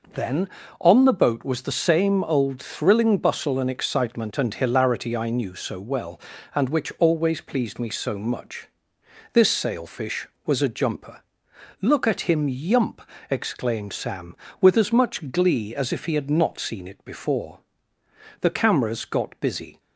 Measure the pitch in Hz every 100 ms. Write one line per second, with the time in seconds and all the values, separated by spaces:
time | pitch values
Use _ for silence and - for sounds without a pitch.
0 | - - 110 147 190 - - - 170 233
1 | 262 196 135 117 139 127 - - - 165
2 | 202 196 175 147 139 131 - - 160 226
3 | 226 202 - - 151 131 127 127 - 139
4 | 123 - 110 120 123 - 127 127 127 120
5 | 120 117 117 120 101 90 - 95 107 131
6 | 87 87 - - - 147 131 156 - -
7 | 165 165 165 160 - 139 117 - 117 -
8 | - 101 110 123 - - - _ _ _
9 | _ - - 233 220 - 120 87 82 -
10 | 107 - - _ - 127 135 - 127 104
11 | - - _ _ _ - - _ 208 285
12 | 233 - - 156 147 127 165 240 202 -
13 | - - - 131 - - 127 113 104 -
14 | 120 95 87 - - - 185 202 202 233
15 | 254 - 147 170 180 135 104 127 131 151
16 | - 151 135 156 - - - 101 90 -
17 | - - - 131 80 - _ _ _ _
18 | _ _ - - 175 - 226 170 110 113
19 | - 131 110 - 135 90 - _ _